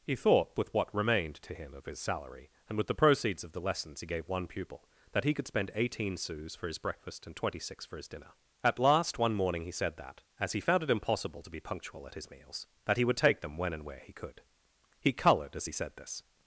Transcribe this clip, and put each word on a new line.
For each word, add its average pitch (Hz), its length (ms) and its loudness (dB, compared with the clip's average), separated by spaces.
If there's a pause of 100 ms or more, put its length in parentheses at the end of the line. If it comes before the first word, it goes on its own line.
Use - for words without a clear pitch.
He 139 120 0
thought 131 420 6
with - 160 -2
what 98 200 0
remained 101 420 2
to - 180 -12
him 71 200 -10
of 69 120 -14
his 76 140 -8
salary, 67 500 -6 (180)
and 107 100 -2
with 104 100 2
the 110 80 -2
proceeds 131 480 4
of 82 80 -10
the 87 100 -8
lessons 85 380 -4
he 85 80 -8
gave 82 200 -4
one 92 200 -2
pupil, - 400 -8 (240)
that 101 120 2
he 147 100 2
could 135 140 -2
spend 98 280 0
eighteen 104 420 0
sous 80 380 -6
for - 120 -8
his 80 120 -6
breakfast, - 480 -8
and 82 80 -12
twenty 98 240 -2
six - 260 -10
for - 120 -12
his 76 100 -10
dinner. 78 240 -14 (320)
At 120 160 4
last, 147 400 4
one 113 160 4
morning 90 300 0
he 87 60 -6
said 85 260 -2
that, 67 260 -14 (160)
as 98 140 0
he 110 60 0
found 170 240 2
it 147 60 -2
impossible 107 520 0
to - 80 -14
be 82 100 -8
punctual - 460 -8
at - 80 -14
his - 160 -10
meals, 69 360 -14 (200)
that 104 120 2
he 123 60 4
would 120 140 4
take 139 240 4
them 78 160 -8
when 87 160 0
and 78 100 -8
where 69 200 -10
he - 80 -18
could. - 300 -12 (580)
He 139 120 2
colored 85 440 4
as 78 100 -4
he 80 80 -6
said 76 240 -6
this. - 260 -12 (240)